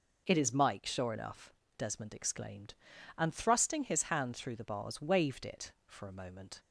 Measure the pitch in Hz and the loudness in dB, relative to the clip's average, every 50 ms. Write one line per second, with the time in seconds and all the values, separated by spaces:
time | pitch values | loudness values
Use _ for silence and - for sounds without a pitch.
0 | _ _ _ _ _ - 185 156 139 131 117 139 143 127 101 98 - - - - | _ _ _ _ _ 4 6 6 6 4 6 6 6 6 6 0 -6 -4 0 0
1 | 127 117 110 107 110 110 - - - - _ _ _ _ _ - 123 107 - - | 0 0 0 -2 -6 -8 -8 -12 -18 -20 _ _ _ _ _ -6 -4 -4 -4 -6
2 | 113 107 104 - - - - - 113 107 104 101 101 - - _ _ - - - | -8 -12 -10 -6 -4 -4 -4 -4 -8 -8 -10 -12 -14 -16 -18 _ _ -20 -20 -18
3 | - - - - 165 165 - - - 226 233 240 - - 320 302 262 - 165 - | -18 -16 -2 0 0 0 0 0 4 4 6 6 4 2 2 -2 -2 0 0 -2
4 | - - 170 151 131 123 120 - - 131 117 113 113 - 107 101 107 110 117 - | 0 0 0 0 0 -2 -4 -6 -6 -6 -6 -6 -6 -6 -6 -6 -4 -6 -8 -8
5 | 147 156 190 190 160 139 123 - - - - - - - _ _ _ _ - - | 0 4 4 4 4 2 0 -4 -10 -10 -10 -10 -14 -14 _ _ _ _ -14 -12
6 | 104 98 95 95 92 90 92 95 95 92 - - _ _ | -12 -10 -10 -10 -10 -12 -12 -14 -14 -14 -16 -18 _ _